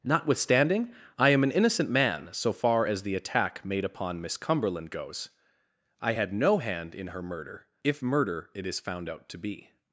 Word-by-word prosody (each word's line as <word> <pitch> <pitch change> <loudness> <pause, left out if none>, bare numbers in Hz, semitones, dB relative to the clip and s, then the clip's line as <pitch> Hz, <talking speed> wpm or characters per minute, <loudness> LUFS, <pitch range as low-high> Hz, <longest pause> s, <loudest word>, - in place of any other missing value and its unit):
Notwithstanding, 190 - +3 0.3
I 140 +2 +8
am 140 -1 +6
an 135 - +3
innocent 225 - +3
man 120 - +2
so - - 0
far 115 -1 +2
as 100 -3 -2
the 100 -1 -3
attack 95 - -1
made 95 0 -2
upon 90 -3 -6
Miss 85 - -4
Cumberland 90 - -1
goes. - - -8 0.7
I 115 - +1
had 105 -4 -1
no 200 - +4
hand 85 - -5
in 95 -2 -9
her 90 0 -9
murder, 90 -1 -10 0.2
if 145 +1 0
murder 125 - 0
it - - -8
is - - -3
found 90 -2 -7
out - - -10
to - - -11
be. 100 +3 -9
105 Hz, 185 wpm, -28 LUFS, 90-140 Hz, 0.7 s, I